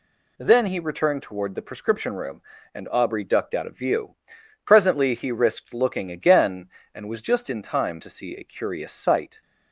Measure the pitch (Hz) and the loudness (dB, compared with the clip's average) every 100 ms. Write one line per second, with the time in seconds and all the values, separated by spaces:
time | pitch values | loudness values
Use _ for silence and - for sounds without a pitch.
0 | _ _ _ _ 131 240 214 185 165 151 | _ _ _ _ 4 4 4 -2 -4 0
1 | 156 143 - 104 98 95 - 127 - 214 | 0 -2 -6 -4 -4 -4 -10 -4 0 0
2 | 127 98 73 71 - - _ - 95 123 | -2 -4 -6 -10 -18 -20 _ -12 -4 0
3 | 117 110 98 107 - 87 87 - 127 95 | 0 0 2 0 2 -6 -6 -6 -2 -2
4 | - _ _ - - _ - 214 180 143 | -4 _ _ -20 -20 _ 6 6 6 2
5 | 135 120 135 117 117 - _ 120 127 117 | 0 0 -4 2 2 2 _ -2 -2 -2
6 | 92 87 170 180 107 92 90 - _ - | -8 -2 4 6 4 -2 -14 -20 _ -14
7 | 104 110 - 240 - 117 - 139 101 82 | -8 -8 -2 -2 -2 -6 -2 -2 -2 -6
8 | 92 - 92 87 - - 110 85 78 - | -12 -12 -10 -12 -14 -8 -6 -6 -8 -4
9 | - 110 76 - _ _ _ | 0 0 0 -18 _ _ _